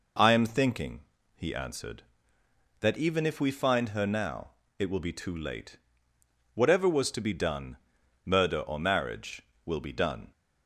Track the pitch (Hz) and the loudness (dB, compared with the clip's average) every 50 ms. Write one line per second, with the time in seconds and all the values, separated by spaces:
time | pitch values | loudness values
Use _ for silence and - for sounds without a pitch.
0 | _ _ _ - 107 110 117 117 117 110 113 - 135 127 113 - 78 64 58 71 | _ _ _ 6 6 8 8 6 4 2 2 0 0 0 0 -2 -8 -8 -8 -14
1 | - _ _ _ _ _ _ _ - 80 53 62 67 62 - - - 55 53 - | -18 _ _ _ _ _ _ _ -8 -6 -6 -6 -8 -8 -10 -10 -12 -12 -12 -14
2 | _ _ _ _ _ _ _ _ _ _ _ _ _ _ _ _ - 107 110 - | _ _ _ _ _ _ _ _ _ _ _ _ _ _ _ _ -2 0 0 0
3 | 156 170 156 160 156 156 147 - 143 139 135 - - 131 127 120 120 110 101 107 | -2 -2 0 0 -2 -2 0 0 0 0 0 0 2 2 2 2 0 -2 -2 -2
4 | 101 101 104 107 104 80 64 53 - - _ _ _ _ _ _ 101 87 95 92 | 0 0 0 -2 -2 -4 -6 -8 -12 -16 _ _ _ _ _ _ -4 -2 -2 -2
5 | 76 87 80 - - 98 87 80 76 69 62 53 - - - _ _ _ _ _ | -2 -4 -6 -6 -8 -8 -6 -6 -6 -6 -8 -8 -12 -16 -20 _ _ _ _ _
6 | _ _ _ _ _ _ _ _ _ _ _ 107 120 139 175 196 185 185 160 143 | _ _ _ _ _ _ _ _ _ _ _ 2 4 6 6 6 4 2 2 2
7 | 127 - - 123 101 107 95 73 92 82 76 69 67 64 60 _ _ _ _ _ | 0 0 -4 -2 -2 -2 0 0 0 0 0 -4 -8 -12 -16 _ _ _ _ _
8 | _ _ _ _ _ 90 92 95 92 82 85 76 - - 76 76 82 95 98 87 | _ _ _ _ _ 2 4 4 4 4 2 -2 -4 -4 -6 -2 0 2 2 2
9 | 69 58 55 53 - - - - _ _ _ _ _ - 82 76 - 71 64 - | 0 -4 -8 -10 -12 -14 -16 -16 _ _ _ _ _ -6 -6 -4 -4 -8 -2 -2
10 | 90 78 65 57 50 - _ _ _ _ _ _ _ | -2 -2 -2 -8 -14 -20 _ _ _ _ _ _ _